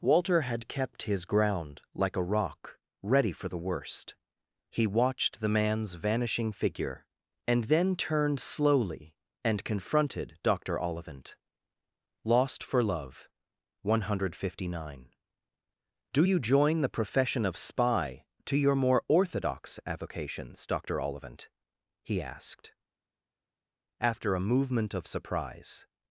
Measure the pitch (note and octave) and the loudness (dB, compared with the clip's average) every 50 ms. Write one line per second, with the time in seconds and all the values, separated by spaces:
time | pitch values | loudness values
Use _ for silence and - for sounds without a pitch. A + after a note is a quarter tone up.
0 | - A#2+ D3 F3 F3 - F3+ E3 C#3 B2 A#2 A#2 A#2 - - C#3+ C3 - _ - | 4 4 4 4 4 4 2 2 2 0 -4 -4 -6 -8 -4 -4 -4 -4 _ -8
1 | - A2 G2+ F#2 F2 - G#2 G#2+ G#2+ G#2 G2+ F2 D#2+ D2 D2 - _ _ _ - | -2 -2 0 0 0 2 2 4 4 4 2 0 -2 -6 -10 -16 _ _ _ -2
2 | F#2+ F#2+ - G2 F2+ F2+ G#2 G#2+ G2 D#2 - _ - - - _ _ _ _ _ | -2 0 0 -2 -2 0 0 0 0 -2 -6 _ -18 -20 -20 _ _ _ _ _
3 | - G2+ B2 C#3 C3 G2+ D#2+ - - F2 F2+ E2+ E2+ F#2 F2+ D2 C#2 - - - | -2 2 2 4 4 2 -2 -4 -6 -6 -6 -4 -2 -2 -4 -4 -4 -6 -6 -6
4 | - - - _ _ _ _ _ _ _ _ _ _ _ - - A2+ G2+ G2 A2 | -6 -10 -16 _ _ _ _ _ _ _ _ _ _ _ -2 0 0 2 2 2
5 | B2 C3 C3 - - - - - G#2+ G#2+ G#2+ G#2+ G#2+ G#2+ A2 A2 A2 F#2+ F2+ E2+ | 2 2 0 0 -2 -4 -2 -2 -2 0 2 2 2 2 0 0 -2 -4 -6 -2
6 | E2+ G#2 A2 A#2+ B2 A#2 - A#2 A2+ A2 G#2 - - F#2+ - - D#2 C#2 B1+ - | -2 0 0 0 0 -2 -2 -2 -2 -4 -2 0 -2 -2 0 -2 -4 -4 -4 -8
7 | _ _ _ _ _ _ _ _ _ - A#2+ A#2+ A2+ A2+ D3+ E3 F#3 F#3+ F#3 F3 | _ _ _ _ _ _ _ _ _ 0 0 0 2 2 2 4 4 2 0 -2
8 | - - D#3 D3+ D3 D3 C#3+ C3 - - - - D3 D3 C#3+ C3+ A2 F2+ D#2 - | -2 -2 0 0 2 0 0 -2 -2 -4 -2 2 4 4 4 4 2 0 -4 -8
9 | D2 D#2 _ _ _ _ _ _ - A#2 A2 G2+ - - G#2+ G2+ - - - D3+ | -12 -20 _ _ _ _ _ _ -2 0 0 0 -2 -2 -4 -4 -2 0 0 2
10 | D3 C#3 - F2+ D2 C#2 D2+ - - A2+ G2+ F2+ - - F2 - F2 F2 E2 E2+ | 2 0 -2 -6 -6 -6 -8 -2 0 0 0 0 0 -4 -2 0 0 -2 -2 -4
11 | E2 - C#2+ C2+ - - - _ _ _ _ _ _ _ _ _ _ _ _ _ | -8 -10 -14 -12 -14 -16 -18 _ _ _ _ _ _ _ _ _ _ _ _ _
12 | _ _ _ _ _ A2 A#2 B2 C3 C3+ - - - - - B2+ A#2 G#2 F2+ D#2+ | _ _ _ _ _ 4 4 4 4 2 -2 -10 -6 0 2 2 2 2 0 -2
13 | C#2+ C2 B1 - - _ _ _ _ _ _ _ _ _ _ _ - G2+ A2 A2+ | -4 -8 -14 -18 -20 _ _ _ _ _ _ _ _ _ _ _ 0 0 2 2
14 | G2+ - G#2 F#2+ G2 F#2 F2 - - F2+ - - F#2 F2 F2 E2 D#2 D2+ C#2+ C2 | 2 0 0 0 0 -2 -2 -4 -6 -6 -4 -4 -4 -4 -4 -4 -6 -8 -10 -12
15 | B1+ _ _ _ _ _ _ _ _ _ _ _ _ _ _ _ _ _ _ _ | -16 _ _ _ _ _ _ _ _ _ _ _ _ _ _ _ _ _ _ _
16 | _ _ - C#3 F3 F#3 F#3+ E3 A#2 A2 C3 C#3 D3 D3+ D#3+ E3 D3 A2+ - - | _ _ 2 4 4 4 4 2 4 4 4 4 6 4 2 2 0 0 0 -2
17 | A2 - - C3+ B2+ - - B2+ G#2+ F#2+ F2+ - - - - - A#2+ B2 A#2 G2 | -4 0 2 0 0 2 0 0 0 0 0 -2 -6 -4 0 2 2 4 4 2
18 | D#2 C2+ C2 C2+ _ _ _ _ _ - C3+ C#3+ C#3 C#3 C#3 C#3 C3 B2+ B2+ B2 | 0 -2 -6 -12 _ _ _ _ _ -2 0 2 2 2 4 4 4 4 4 2
19 | - - D3 F3 G3 - - G#2 - D2+ C2+ - - - - - _ E2 E2 D#2+ | 4 4 4 4 4 2 -2 -2 -2 -2 -4 -4 -8 -10 -10 -8 _ -6 -6 -6
20 | E2+ - - F2 D#2 C#2+ - - C2 B1 - - - - G2 D2+ - - F2 D2 | -6 -8 -6 -6 -6 -6 -6 -8 -10 -8 -8 -8 -4 -2 -2 -4 -2 -2 -2 -2
21 | C2+ C#2+ C#2 C#2 - B1+ A#1+ - - _ _ _ _ _ _ _ _ _ _ _ | -2 -4 -4 -6 -10 -12 -14 -16 -18 _ _ _ _ _ _ _ _ _ _ _
22 | _ - G#2+ F2+ D2+ B1+ C2 - - - - - - - _ _ _ _ _ _ | _ -4 -4 -2 -2 -6 -8 -4 -6 -6 -6 -6 -14 -20 _ _ _ _ _ _
23 | _ _ _ _ _ _ _ _ _ _ _ _ _ _ _ _ _ _ _ _ | _ _ _ _ _ _ _ _ _ _ _ _ _ _ _ _ _ _ _ _
24 | - A#2+ A2 - - G#2+ F#2+ F2+ F#2 G#2 A#2+ C3 C#3 B2+ B2+ A#2 A2 G#2 - F#2 | -2 -2 -2 0 0 0 0 2 2 2 2 2 2 2 0 0 0 0 -4 -4
25 | - - - E2+ - - F#2 E2 D2 B1+ A#1 - - - - - - _ _ _ | -4 -4 -6 -6 -4 -2 -4 -4 -4 -4 -10 -6 -4 -4 -4 -4 -6 _ _ _
26 | _ _ | _ _